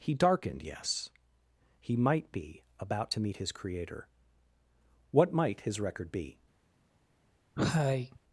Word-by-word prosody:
He 155 - 0
darkened 180 +6 +3
yes... - - -3 0.7
He 120 - -2
might 135 +6 +3
be 80 -5 -10 0.2
about 105 +4 -2
to 110 - +1
meet 105 -2 -2
his 95 -3 -3
Creator. 90 -3 -8 1.0
What 170 +5 +7
might 165 -2 +2
his 110 -2 -3
record 90 -4 -5
be? - - -7
110 Hz, 115 wpm, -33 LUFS, 95-155 Hz, 1.0 s, What